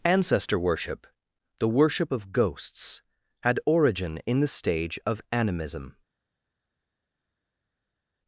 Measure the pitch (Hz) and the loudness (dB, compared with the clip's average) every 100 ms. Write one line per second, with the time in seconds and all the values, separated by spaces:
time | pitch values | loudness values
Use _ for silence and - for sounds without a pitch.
0 | 170 190 185 110 - 95 87 80 - 73 | 2 2 2 0 0 0 2 0 -4 -8
1 | - _ _ _ _ _ 113 120 151 - | -12 _ _ _ _ _ 0 4 2 2
2 | 170 123 98 123 101 71 - - - - | -2 -4 -4 0 0 -2 -14 -10 -10 -12
3 | _ _ _ _ 120 120 - 165 143 95 | _ _ _ _ -2 0 2 4 4 2
4 | 87 80 - 127 143 - - 82 82 - | -6 -6 -2 0 0 0 0 0 -2 -4
5 | - 110 - 120 110 87 76 76 67 _ | -6 -6 -4 -2 0 -2 -4 -8 -10 _
6 | _ _ _ _ _ _ _ _ _ _ | _ _ _ _ _ _ _ _ _ _
7 | _ _ _ _ _ _ _ _ _ _ | _ _ _ _ _ _ _ _ _ _
8 | _ _ | _ _